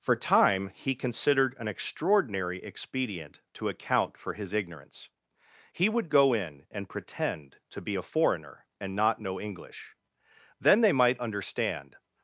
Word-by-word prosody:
For - - +3
time 95 0 +4
he 135 +5 -2
considered 130 +1 +1
an 115 - -5
extraordinary 105 - 0
expedient 100 - -5
to - - -3
account - - 0
for - - -6
his 100 -3 -7
ignorance. 85 -9 -5 0.6
He 185 +5 +3
would 230 -5 -1
go 140 -4 +6
in 80 -10 -4
and - - -6
pretend 70 -3 -5
to - - -8
be 100 - -3
a 95 - -1
foreigner 80 - -1
and 95 0 -5
not 110 +1 +3
know 95 -3 -4
English. 105 -4 -9 0.6
Then 210 - +6
they 215 - +6
might 125 -1 +4
understand.... 100 - -3
105 Hz, 145 wpm, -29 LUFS, 95-135 Hz, 0.6 s, go